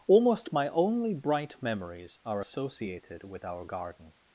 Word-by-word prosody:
Almost 225 +2 +7
my 145 -2 +2
only 215 +8 +2
bright 150 -1 -1
memories 90 -7 -5
are 105 -3 -2
associated 100 - -5
with 95 -1 -13
our 90 0 -8
garden. 85 -3 -9
115 Hz, 140 wpm, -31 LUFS, -, -, Almost